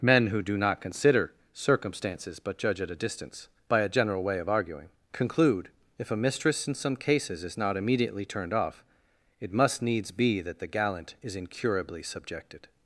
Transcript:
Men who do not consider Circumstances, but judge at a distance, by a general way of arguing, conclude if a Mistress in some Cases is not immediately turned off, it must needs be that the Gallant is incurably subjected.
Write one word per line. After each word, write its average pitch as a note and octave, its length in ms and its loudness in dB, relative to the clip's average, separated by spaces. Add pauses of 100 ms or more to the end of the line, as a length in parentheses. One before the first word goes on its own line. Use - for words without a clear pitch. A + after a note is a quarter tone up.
Men B2 260 8
who G#2 140 0
do G2+ 160 -2
not G2+ 240 2
consider A#2+ 520 2 (200)
Circumstances, G2 840 -2
but G2 180 -8
judge G2+ 220 -2
at F2+ 120 -6
a F2 40 -8
distance, - 540 -8 (180)
by A2+ 140 4
a G#2 80 0
general G2+ 340 2
way F#2+ 160 0
of E2+ 80 -4
arguing, E2+ 420 -2 (220)
conclude B2+ 580 2 (300)
if B2 100 -8
a A#2 60 -2
Mistress C3 520 0
in C#3+ 80 -4
some C3+ 200 -4
Cases A#2+ 480 -2
is F2 140 -8
not G2 180 0
immediately G#2 500 0
turned F#2+ 280 -6
off, F#2+ 300 -2 (580)
it F2+ 100 -8
must B2+ 300 2
needs A#2 300 0
be A#2 300 2
that E2+ 180 -8
the F#2 80 -6
Gallant F#2+ 540 -2
is G#2 140 -8
incurably F#2 680 -4
subjected. - 680 -12 (180)